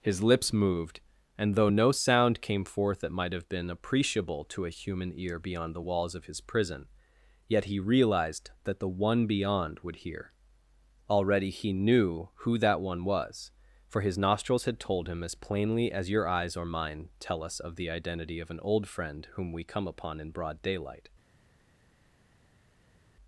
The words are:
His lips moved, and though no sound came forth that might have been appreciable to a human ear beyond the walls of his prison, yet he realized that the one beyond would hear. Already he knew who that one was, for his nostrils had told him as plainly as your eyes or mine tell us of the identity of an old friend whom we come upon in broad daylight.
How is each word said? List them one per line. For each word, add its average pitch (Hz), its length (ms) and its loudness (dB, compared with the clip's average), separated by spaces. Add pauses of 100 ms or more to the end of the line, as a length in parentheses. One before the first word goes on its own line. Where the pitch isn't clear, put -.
His 98 220 2
lips 123 280 6
moved, 92 480 2 (380)
and 104 180 0
though 107 140 6
no 110 240 6
sound 120 500 4
came 101 220 -2
forth 101 400 -2
that 78 140 -6
might 90 180 -2
have 87 160 -8
been 87 220 -4
appreciable 87 760 -2
to 92 200 -6
a 85 40 -4
human 92 460 -6
ear 87 220 -6
beyond 85 360 -6
the 85 80 -8
walls 87 360 -2
of 85 100 -12
his - 140 -12
prison, 85 480 -2 (600)
yet 104 180 2
he 101 120 -4
realized 98 720 2 (140)
that 98 160 -6
the 98 80 -2
one 107 400 2
beyond 98 520 0
would 85 180 -10
hear. - 340 -12 (760)
Already 98 440 4
he 101 200 -4
knew 95 640 4
who 117 220 0
that 104 220 4
one 90 240 -4
was, - 480 -2 (360)
for - 140 0
his 98 160 0
nostrils 104 460 2
had 117 160 -2
told 90 280 -2
him 85 140 -6
as 85 140 -8
plainly 110 560 0
as 92 180 -4
your 101 180 2
eyes 87 280 0
or 87 100 -6
mine 80 440 -6 (100)
tell 82 240 -4
us - 160 -10
of 85 160 -10
the 85 140 -4
identity 82 500 -6
of 82 100 -10
an 82 120 -10
old 104 260 2
friend 78 460 -8
whom 90 180 -6
we 82 100 -6
come 101 240 -6
upon 78 340 -8
in 78 120 -10
broad 80 320 -8
daylight. 85 460 -6 (2250)